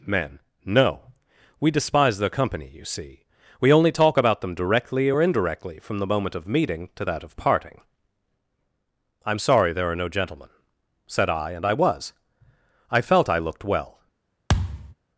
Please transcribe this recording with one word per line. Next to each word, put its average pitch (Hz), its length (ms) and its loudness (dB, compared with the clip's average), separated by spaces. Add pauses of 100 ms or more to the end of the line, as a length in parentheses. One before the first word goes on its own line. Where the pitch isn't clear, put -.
"Men 82 340 -4 (260)
no. 107 480 0 (460)
We 151 100 0
despise 143 480 0
their 98 140 0
company, 95 380 -4
you 67 160 -20
see. - 400 -14 (340)
We 127 120 4
only 160 200 6
talk 156 260 4
about 117 240 2
them 92 140 -6
directly 123 560 0
or 139 120 0
indirectly 92 600 -2
from 104 180 -10
the 98 80 -4
moment 98 300 -2
of 82 100 -10
meeting 98 480 -4
to 101 100 -8
that 85 200 -4
of - 140 -18
parting." - 420 -2 (1400)
"I'm 104 140 -2
sorry 104 340 4
there 87 180 -2
are 85 60 -2
no 87 140 -4
gentlemen," 87 400 -6 (560)
said 95 240 0
I, 80 220 -4
and 87 120 -8
I 101 80 2
was. 123 400 -2 (760)
I 120 100 4
felt 175 300 2
I 85 80 2
looked 82 260 -6
well. 90 380 -4 (1160)